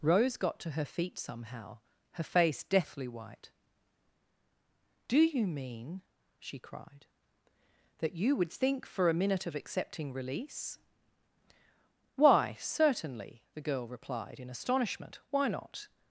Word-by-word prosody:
Rose 205 - +5
got 180 - -2
to 165 - -5
her 150 0 -2
feet 170 +6 -4
somehow, 115 -1 -9 0.4
her 170 - -4
face 165 -5 +3
deathly 155 -8 +1
white. 115 -3 -13 1.6
"Do 270 - +5
you 310 -8 +5
mean," 140 - -6 0.4
she - - -9
cried, 140 0 -15 0.9
"that 160 +1 -2
you 230 +12 +3
would 175 - 0
think 265 +4 0
for 180 -3 +3
a 165 - 0
minute 190 -1 +1
of 170 - -4
accepting 150 0 -4
release?" 130 - -6 1.4
"Why, 295 +2 +7
certainly," 150 - 0
the 155 - -9
girl 135 -5 -2
replied, 120 -1 -8
in 125 -1 -10
astonishment. 245 - -2
"Why 280 -1 +2
not? 420 - -6
160 Hz, 125 wpm, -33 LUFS, 130-210 Hz, 1.6 s, Why